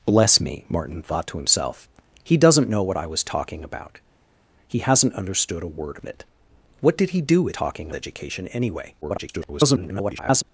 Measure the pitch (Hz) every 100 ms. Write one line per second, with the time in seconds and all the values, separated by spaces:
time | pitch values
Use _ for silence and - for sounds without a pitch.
0 | - 107 107 - 67 69 - 85 78 78
1 | - 78 - 69 69 - 65 - - _
2 | _ _ - 165 165 151 113 107 95 82
3 | 80 80 - 78 69 80 78 - - -
4 | _ _ _ _ _ _ _ 120 131 131
5 | 131 - 95 95 - 85 87 78 73 71
6 | - - - _ _ _ _ _ 147 165
7 | 190 185 143 170 139 - 73 - 78 76
8 | - - 69 - 92 120 120 80 - _
9 | 76 - - - - 73 143 131 85 98
10 | 101 - - 135 -